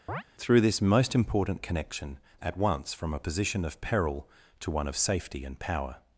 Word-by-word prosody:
Through 120 0 +7
this 110 -2 +4
most 120 +6 +5
important 100 -5 +1
connection 75 -3 -6 0.2
at - - -5
once - - 0
from 75 -2 -5
a - - -4
position 100 +3 -1
of 80 - -7
peril 70 -1 -1 0.3
to - - -5
one 75 -2 -2
of 70 - -5
safety 70 -1 0
and 65 -1 -11
power. 70 -2 -5
80 Hz, 175 wpm, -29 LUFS, 70-105 Hz, 0.3 s, Through